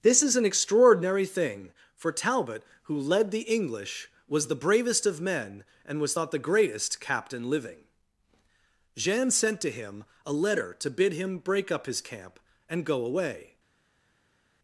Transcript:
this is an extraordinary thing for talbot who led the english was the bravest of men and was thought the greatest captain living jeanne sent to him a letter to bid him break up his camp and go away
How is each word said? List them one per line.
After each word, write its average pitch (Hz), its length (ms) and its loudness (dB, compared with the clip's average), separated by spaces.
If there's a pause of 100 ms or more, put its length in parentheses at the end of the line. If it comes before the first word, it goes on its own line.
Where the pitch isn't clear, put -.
this 240 220 6
is 262 120 2
an 247 100 4
extraordinary 196 800 4
thing 113 460 -4 (240)
for 165 160 -2
talbot 160 520 -2 (200)
who 151 140 -4
led 180 320 2
the 220 120 -2
english 156 680 -4 (180)
was 147 200 0
the 156 80 -2
bravest 214 500 2
of 170 160 0
men 120 420 -4 (220)
and 151 160 -4
was 143 140 0
thought 160 180 -2
the 151 80 -2
greatest 143 600 0
captain 123 500 -4
living 139 280 -4 (1160)
jeanne 226 360 0
sent 214 320 0
to 156 80 0
him 104 340 -12 (220)
a 147 60 -4
letter 151 480 0
to 147 100 -4
bid 180 240 2
him 185 240 -6
break 190 340 -2
up 147 140 -2
his 127 160 -4
camp 95 380 -16 (280)
and 170 160 -4
go 131 220 -2
away 131 480 -4 (1080)